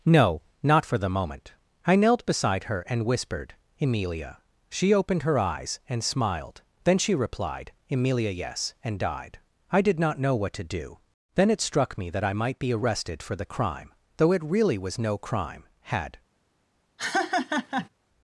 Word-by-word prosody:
"No! 135 - +7 0.2
not 150 +2 +7
for 120 - 0
the 100 -4 -2
moment. 90 -8 -4 0.3
I 180 +1 +7
knelt 225 +4 +5
beside 95 - +1
her 100 -6 -3
and 120 -3 -1
whispered 125 -1 -2 0.2
'Emilia!' 90 - -2 0.3
She 195 +4 +3
opened 190 -3 +2
her 155 -2 +3
eyes - - -1
and 120 -2 -3
smiled. 95 - -2 0.2
Then 180 +2 +6
she 195 +2 +2
replied, 120 - -3 0.2
'Emilia 125 -5 +1
yes!' 90 -1 -4
and 105 -4 -4
died. - - -5 0.3
I 190 - +5
did 205 -5 +2
not 155 -4 +1
know 135 0 +2
what 100 -6 -2
to - - -7
do. - - -8 0.4
Then 195 +5 +6
it 215 - +1
struck 135 -6 +1
me 90 -5 -6
that 85 - -4
I 100 -1 +1
might 115 +5 -2
be 125 -3 -1
arrested 110 - -1
for - - -6
the - - -7
crime, - - -4 0.2
though 160 +2 +6
it 190 -3 +2
really 195 - +2
was 95 +3 -6
no 105 -4 -1
crime. - - -5
Had - - -5
125 Hz, 170 wpm, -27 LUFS, 100-165 Hz, 0.4 s, No